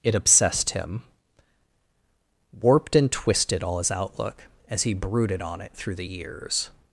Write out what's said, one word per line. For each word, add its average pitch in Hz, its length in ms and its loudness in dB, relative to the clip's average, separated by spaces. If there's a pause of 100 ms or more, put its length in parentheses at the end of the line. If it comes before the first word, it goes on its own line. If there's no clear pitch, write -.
It 113 120 2
obsessed - 560 2
him. 90 320 -8 (1600)
Warped 127 360 4
and 139 160 6
twisted - 520 0
all 87 140 -2
his 87 140 -2
outlook 98 520 -6 (260)
as - 140 -4
he 110 100 0
brooded 98 480 -2
on 85 200 -8
it - 120 -16
through - 220 -8
the 90 100 -8
years. - 680 -8 (220)